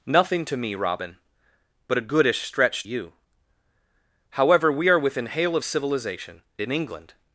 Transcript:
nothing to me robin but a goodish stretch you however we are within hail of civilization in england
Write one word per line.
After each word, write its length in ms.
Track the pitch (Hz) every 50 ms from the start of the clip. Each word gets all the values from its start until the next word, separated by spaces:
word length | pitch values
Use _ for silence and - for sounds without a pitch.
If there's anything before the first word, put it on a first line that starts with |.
| _
nothing 400 | - 139 170 190 - 185 175 160
to 120 | - 147
me 160 | 123 120 110 101
robin 440 | 95 98 90 87 90 92 87 90 _ _ _ _ _ _ _ _ _ _ _ _ _ _
but 120 | - 123 123
a 80 | 113
goodish 340 | 107 143 156 143 123 110 -
stretch 440 | - - - - 131 117 - -
you 320 | - 101 120 120 92 82 _ _ _ _ _ _ _ _ _ _ _ _ _ _ _ _ _ _ _ _ _ _ _ _
however 380 | - - 135 147 180 165 160 156
we 200 | 143 143 170 185
are 100 | 180 165
within 280 | 139 139 - 135 120
hail 280 | 110 - 156 170 175 165
of 80 | 156
civilization 800 | - - - 151 139 139 143 131 110 104 90 - - - 85 85 _ _ _ -
in 80 | 104 117
england 460 | 135 160 165 123 87 78 85 - - _ _ _